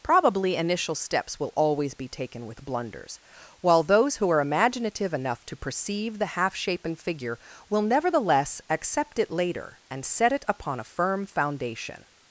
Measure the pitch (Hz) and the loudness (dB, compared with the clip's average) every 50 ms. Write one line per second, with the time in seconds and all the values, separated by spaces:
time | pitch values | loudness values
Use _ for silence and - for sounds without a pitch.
0 | - - 320 370 339 254 190 190 190 185 180 - 165 170 180 175 - - 156 - | 2 4 4 6 6 4 2 2 0 0 0 0 0 0 0 -2 -2 -4 -4 -6
1 | - - 156 131 - - - - 147 123 - - 156 151 147 143 147 139 - - | -4 -2 -2 -2 -2 -4 -6 -6 -6 -4 0 0 2 2 2 0 -2 -4 -6 -10
2 | 131 123 - - 131 123 - 117 120 107 - - 135 139 131 120 120 110 87 65 | -12 -12 -8 -8 -8 -8 -8 -12 -12 -12 -14 -14 -8 -6 -6 -6 -6 -6 -10 -14
3 | - - - - _ - - - - - - - - 180 170 165 156 151 196 214 | -14 -16 -16 -18 _ -20 -20 -20 -20 -20 -16 0 4 6 6 6 6 6 6 6
4 | 262 285 277 - 208 180 165 151 143 143 151 165 214 247 247 247 233 214 - - | 6 4 2 0 2 4 4 4 4 2 2 2 2 2 2 0 -4 -4 -2 -2
5 | 202 185 160 135 131 131 120 - - - 175 - - 139 - - - - 202 208 | -4 -2 -2 -2 -2 -4 -4 -4 -8 -16 -14 -8 -8 -6 -6 -6 -6 -4 -4 -4
6 | 214 226 214 202 214 165 - 180 180 190 - - - 202 180 175 - 165 165 - | -4 -6 -4 -4 -6 -4 0 0 0 0 -2 -4 -4 -4 -4 -4 -4 -6 -8 -4
7 | - 180 165 147 127 117 117 - - - - - - - 208 214 208 214 240 294 | -6 -6 -6 -4 -6 -6 -6 -8 -12 -20 -20 -20 -6 -2 0 0 2 4 2 4
8 | 311 359 320 311 226 180 151 139 143 - - - - - 156 156 - - - 196 | 2 4 2 2 4 6 4 4 4 2 -6 -8 -2 -2 -2 -2 -2 -2 -2 -2
9 | 202 - - 233 202 - 160 170 180 180 165 - - - - - _ _ 139 135 | -2 -2 -2 -2 -2 0 0 -2 -2 -2 -2 -6 -10 -12 -16 -20 _ _ -10 -6
10 | 135 - - - 226 240 269 277 - - 202 - - 151 135 120 110 - - - | -4 -4 0 2 2 2 2 0 -2 -4 -4 -4 -4 -6 -6 -6 -8 -8 -2 -2
11 | 175 190 196 196 196 - - 170 147 147 147 135 131 120 113 - - - - - | 0 0 0 -2 -4 -4 -2 -2 -2 -2 -2 -4 -6 -6 -6 -8 -12 -12 -14 -16
12 | 52 _ _ _ _ _ | -20 _ _ _ _ _